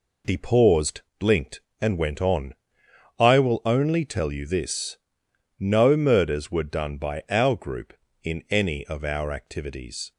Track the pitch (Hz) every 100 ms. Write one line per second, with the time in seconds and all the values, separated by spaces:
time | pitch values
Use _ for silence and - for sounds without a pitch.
0 | _ _ - 92 - 120 113 80 76 -
1 | _ _ 101 98 69 - _ _ 110 87
2 | 78 73 92 87 67 - _ _ _ _
3 | _ _ 117 135 131 117 113 123 151 165
4 | 151 - 78 71 71 90 67 - - -
5 | _ _ _ _ _ _ 98 107 127 151
6 | 147 110 78 76 - 82 76 80 76 71
7 | 73 76 - 104 135 110 - 64 - -
8 | _ _ 82 80 - 104 98 73 - 76
9 | 73 73 73 69 _ 85 71 67 60 -
10 | -